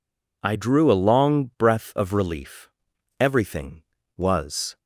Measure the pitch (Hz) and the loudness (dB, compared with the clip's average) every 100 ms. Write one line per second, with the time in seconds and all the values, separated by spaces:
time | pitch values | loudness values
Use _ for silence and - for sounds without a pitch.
0 | _ _ _ _ 101 107 110 139 156 95 | _ _ _ _ -6 -4 0 2 4 4
1 | 98 123 143 147 131 _ 113 113 - - | 4 4 4 0 -2 _ 2 2 -4 -6
2 | 95 101 90 78 69 - - _ _ _ | -2 0 -2 -6 -12 -20 -20 _ _ _
3 | _ _ 135 135 101 82 69 80 _ _ | _ _ 0 0 -2 -8 -10 -16 _ _
4 | _ - 90 90 71 - - - | _ -4 0 0 -2 -10 -10 -12